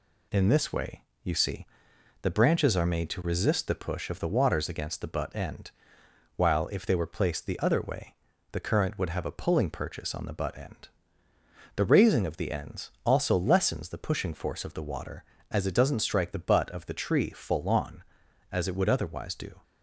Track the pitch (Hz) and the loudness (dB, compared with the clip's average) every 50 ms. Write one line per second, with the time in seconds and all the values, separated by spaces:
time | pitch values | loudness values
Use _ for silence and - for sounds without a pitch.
0 | _ _ _ _ _ _ - 98 92 98 127 156 - - - - 67 - - - | _ _ _ _ _ _ 2 4 4 6 4 4 2 0 -4 -4 -4 -6 -10 -16
1 | _ _ _ _ _ 90 85 - - - 80 85 87 - _ _ _ _ _ _ | _ _ _ _ _ -4 -2 0 -2 -2 -4 -8 -12 -18 _ _ _ _ _ _
2 | _ _ _ _ - 92 87 107 117 147 170 165 - 127 92 90 85 87 85 82 | _ _ _ _ -4 -2 4 4 4 4 6 4 2 2 4 4 2 2 2 0
3 | 85 - - 92 85 87 85 87 95 135 170 - - - 85 - - - 78 - | -2 -4 -6 -4 -2 -2 0 2 2 2 0 0 -2 -4 -4 -4 -2 -6 -6 -6
4 | - - 85 - - 82 92 120 139 131 92 78 76 - 80 78 76 78 - - | -4 -8 -6 -4 -4 -2 0 0 2 2 2 0 -2 -4 -6 -6 -6 -6 -6 -8
5 | - 80 - 76 73 - - 107 95 80 - 90 - - _ _ _ _ - - | -8 -4 -4 -4 -4 -4 -4 -4 -4 -4 -6 -10 -14 -18 _ _ _ _ -20 -20
6 | - _ _ _ _ _ _ - - 85 78 78 82 - 101 92 - - 95 85 | -20 _ _ _ _ _ _ 2 4 4 4 4 2 -2 -6 -6 0 0 2 2
7 | 85 - - - 101 90 85 - - - 90 - 135 180 175 101 - - - - | 0 -2 0 0 0 0 0 -2 -4 -4 -4 0 0 0 0 0 0 -4 -6 -8
8 | - - _ _ _ _ _ _ _ _ - 98 - - 113 107 98 95 - 101 | -10 -16 _ _ _ _ _ _ _ _ -8 -6 -2 2 2 2 2 2 0 -2
9 | 92 85 85 92 82 85 - - - 175 180 156 101 80 - - 80 - - - | -2 -2 -2 -2 -4 -4 -6 -2 0 2 4 4 2 0 -2 -4 -6 -6 -6 -8
10 | - - - - 78 78 76 - 76 73 - 76 73 - - _ - - _ _ | -8 -8 -6 -6 -6 -6 -4 -4 -4 -4 -4 -8 -14 -14 -16 _ -20 -20 _ _
11 | _ _ _ _ _ _ _ _ _ _ _ - - - _ - 101 95 135 180 | _ _ _ _ _ _ _ _ _ _ _ -20 -20 -8 _ 0 4 6 8 8
12 | 233 233 175 120 95 80 78 - 85 - 71 73 71 - - - - - _ _ | 8 6 6 2 0 0 -2 -4 -4 -4 -4 -6 -6 -10 -12 -12 -14 -16 _ _
13 | _ 117 127 139 - - 107 90 90 110 165 190 - - - 78 80 - - - | _ 2 2 2 4 2 2 2 4 4 4 4 2 -2 -4 -6 -8 -10 -10 -10
14 | - - - - - 87 78 - - 76 67 - - 80 - 82 76 73 69 64 | -4 -2 -2 -2 -2 -4 -4 -4 -6 -6 -6 -6 -10 -8 -8 -6 -6 -4 -6 -6
15 | - - 71 80 - _ _ _ _ _ - 101 92 95 90 120 127 139 147 110 | -6 -10 -12 -14 -16 _ _ _ _ _ -2 0 0 2 4 4 4 4 2 -2
16 | - - - 98 87 - - 87 - - 107 87 80 - 87 87 - - - - | -2 0 0 0 0 0 -4 -8 2 4 4 4 4 0 -6 -10 -8 -6 -8 -8
17 | - - 165 143 - - - - - - 87 76 76 92 110 107 - 64 - 85 | -2 0 0 0 0 -2 -4 -12 -2 -2 -2 0 2 2 2 2 0 -2 -12 -18
18 | - - _ _ _ _ _ _ _ _ 95 92 85 92 90 92 95 98 107 - | -20 -20 _ _ _ _ _ _ _ _ -4 -2 -2 -2 0 0 2 2 2 0
19 | 101 82 82 67 53 - - - - 101 92 - _ _ _ _ | 0 -4 -6 -8 -8 -8 -10 -10 -10 -12 -12 -18 _ _ _ _